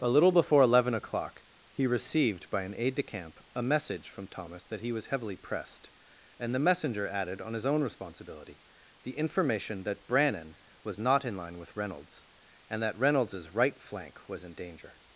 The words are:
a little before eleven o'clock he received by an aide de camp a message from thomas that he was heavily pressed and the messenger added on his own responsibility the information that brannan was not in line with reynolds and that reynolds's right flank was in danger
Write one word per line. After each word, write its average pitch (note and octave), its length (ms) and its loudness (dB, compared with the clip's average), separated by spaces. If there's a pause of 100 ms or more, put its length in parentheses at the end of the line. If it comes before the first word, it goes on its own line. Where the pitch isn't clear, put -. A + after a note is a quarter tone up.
a B2 60 2
little D3+ 220 8
before D3+ 320 8
eleven A#2+ 320 6
o'clock - 480 -4 (280)
he C3+ 140 0
received A#2+ 640 2
by G2 140 0
an F#2+ 120 -6
aide B2+ 200 0
de C3+ 80 0
camp E2+ 360 -8 (140)
a B2+ 80 -2
message B2 480 -2
from - 160 -10
thomas F2+ 400 -12
that G2+ 160 -8
he A#2+ 100 -4
was A2+ 140 -4
heavily A#2 300 -4
pressed - 560 -10 (480)
and A#2+ 160 -2
the C3+ 100 0
messenger B2 420 0
added F#2+ 320 -4
on G2+ 140 -6
his A2+ 140 -2
own D3+ 160 2
responsibility E2 760 -10 (460)
the B2+ 120 -8
information C3 680 0
that G2+ 240 -4
brannan A2 480 0 (280)
was G2 140 -6
not B2+ 260 4
in A2 140 -4
line F2 220 -8
with - 160 -14
reynolds F#2 500 -8 (420)
and A2 140 -4
that G#2+ 160 -2
reynolds's A2 560 0
right A#2+ 260 2
flank - 480 -12
was F#2 160 -8
in E2+ 120 -12
danger F2 400 -12 (200)